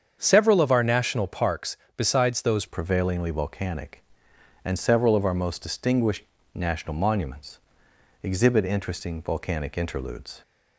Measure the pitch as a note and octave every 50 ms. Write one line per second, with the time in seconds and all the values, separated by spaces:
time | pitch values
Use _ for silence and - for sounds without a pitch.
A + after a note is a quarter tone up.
0 | _ _ _ _ - - - G#3 G#3 A3 G#3 F#3 D#3 B2 C3 B2 A#2 A#2 A#2 B2
1 | B2 - - B2 G2+ F2+ - - A#2+ G2+ E2+ - - - - _ _ _ _ -
2 | A#2 - - C3+ B2 B2 B2 - - B2 A2 G#2 - - - - E2+ F2+ F#2+ F2+
3 | F2+ F#2 F2+ F2 F2 E2+ D#2 D2+ D2 C#2+ - - G2 F#2 E2+ C#2+ C2+ - - _
4 | _ _ - _ _ _ _ _ - _ _ _ _ - F#2+ F2+ - - A#2 A#2
5 | B2 A#2 G#2+ G#2 G2 F#2+ F2+ F2+ F2+ F2 E2+ - - F#2 - - - B2 B2+ B2+
6 | A#2 A2 G2 - _ _ _ _ _ _ _ - E2+ E2+ E2 D#2 - - D2+ D#2
7 | F#2+ G#2+ A2 G#2 D#2+ C2 C2 C#2 - - - _ _ _ _ _ _ _ _ _
8 | _ _ _ _ - F#2+ F#2+ F#2 A2+ B2 B2 A2+ F#2 F#2 G2+ G2+ - - E2+ -
9 | - F2+ E2 D#2+ E2 - E2 D#2+ - - E2+ D#2 D2 C#2+ - - F2 E2 - C#2
10 | B1+ B1 A#1+ A#1 - - - - _ _ _ _ _ _ _